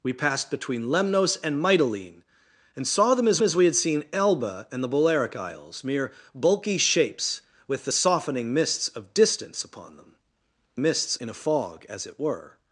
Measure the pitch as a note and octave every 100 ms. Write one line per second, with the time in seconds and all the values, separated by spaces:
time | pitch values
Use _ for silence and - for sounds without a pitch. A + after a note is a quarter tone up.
0 | B2+ B2+ D3 C3+ - C3+ - A#2+ A#2 E3
1 | G3 G3 F#3 - D#3+ C#3+ F#3 F#3+ C3 G#2
2 | F2+ E2+ _ _ _ _ _ - C3+ -
3 | A3+ B3+ A3+ G3 G#3+ E3 F3+ - E3+ D3+
4 | - G3 G3+ E3 A2 F#2+ A2 B2+ B2+ C#3
5 | D#3+ D#3 A2+ A#2 F2+ D2 D2+ - B2+ C#3
6 | C3 - - C3 D#3+ G3 G#3 F#3+ - -
7 | B2 - - - _ _ - C3+ - -
8 | F#3 E3+ - C3 A#2 C#3 D3+ - - A#2
9 | F#2+ - G#3+ - - - - - D#2+ D2+
10 | - _ _ _ _ _ _ - D3+ -
11 | - - A#2 G#2 D#3 D3+ F#2+ E2 - G2+
12 | F#2+ - D3 F#2+ D#2 _ _